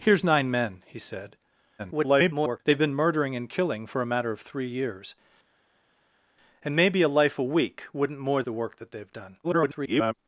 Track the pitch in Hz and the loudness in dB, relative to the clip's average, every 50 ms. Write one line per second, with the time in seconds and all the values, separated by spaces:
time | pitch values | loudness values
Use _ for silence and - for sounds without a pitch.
0 | - 220 202 170 - 175 156 147 135 127 123 123 120 107 92 90 _ _ - 117 | 4 4 4 4 4 2 2 2 2 0 0 -2 -2 -2 -6 -12 _ _ -10 -8
1 | - - 110 95 101 104 - _ _ _ _ _ _ _ _ - 104 92 151 151 | -8 -8 -8 -10 -12 -14 -20 _ _ _ _ _ _ _ _ -14 -12 -6 -2 -2
2 | 147 135 139 139 170 185 151 147 151 135 120 - _ - 147 135 156 147 139 143 | 4 4 6 6 6 4 2 0 -2 -2 -2 -2 _ 2 4 4 2 0 2 0
3 | 156 170 160 156 143 135 131 120 120 117 - - 185 165 117 107 113 - - 135 | 0 2 2 0 -2 -2 -2 -6 -8 -6 -2 -2 -2 -2 -2 -6 -8 -6 -4 -4
4 | 123 120 123 123 120 117 110 - - - - 139 131 123 120 127 135 120 95 92 | -2 0 -2 -2 -2 -4 -6 -6 -10 -10 -8 -8 -6 -6 -4 -4 -4 -6 -6 -10
5 | 101 - - _ _ _ _ _ _ _ _ _ _ _ _ _ _ _ _ _ | -14 -16 -18 _ _ _ _ _ _ _ _ _ _ _ _ _ _ _ _ _
6 | _ _ _ _ _ _ _ _ _ _ _ _ - 147 143 160 175 196 180 190 | _ _ _ _ _ _ _ _ _ _ _ _ -6 -2 2 2 2 4 4 4
7 | 170 143 143 147 147 143 - - 131 127 151 170 131 101 - - - - - 139 | 2 4 6 4 4 4 2 0 -2 0 2 0 0 0 -4 -12 -20 -12 -2 -2
8 | 143 135 147 139 135 135 143 139 123 123 113 113 117 110 - _ 117 - - 107 | -2 -2 -2 -6 -2 0 0 0 0 -2 -4 -6 -6 -6 -8 _ -18 -14 -14 -14
9 | 104 _ - 113 101 95 95 _ - 165 175 165 156 139 - - 139 131 107 151 | -14 _ -16 -16 -16 -16 -20 _ -4 0 2 2 2 0 0 -6 -4 -2 0 0
10 | 226 226 - _ _ | 0 0 -2 _ _